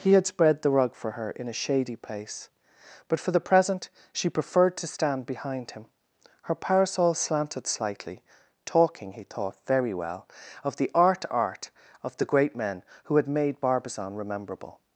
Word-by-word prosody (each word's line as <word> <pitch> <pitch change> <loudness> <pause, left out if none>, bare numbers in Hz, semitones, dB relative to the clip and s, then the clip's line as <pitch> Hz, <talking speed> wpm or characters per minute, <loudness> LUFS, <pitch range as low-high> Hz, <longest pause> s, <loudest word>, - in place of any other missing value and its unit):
He 195 - +5
had 190 -1 +7
spread 160 -5 +3
the 145 - +4
rug 130 -3 +3
for 110 - -6
her 110 -1 -6
in 125 -1 -8
a 115 0 -4
shady 130 -4 -1
place, 105 0 -10 0.6
but 165 - +1
for 185 - -2
the 175 -1 +2
present 185 0 +4 0.2
she 175 - 0
preferred 180 +3 +3
to 165 - -4
stand 140 -5 -2
behind 130 -1 -7
him, 110 +1 -16 0.6
her - - -2
parasol 190 -2 +3
slanted 150 -4 -2
slightly, 100 -5 -4 0.4
talking, 165 -12 +2
he 105 +1 -13
thought 95 0 -7
very 130 -5 +1
well, 85 0 -7 0.4
of 140 - -4
the 135 - 0
art 180 +2 +5
art - - -2 0.3
of - - -8
the - - -1
great 140 -2 +3
men 100 -5 -5 0.2
who 150 - +1
had 150 - +5
made 145 -1 -1
Barbizon 125 -7 -2
rememberable. 100 -2 -9
135 Hz, 175 wpm, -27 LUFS, 110-165 Hz, 0.6 s, had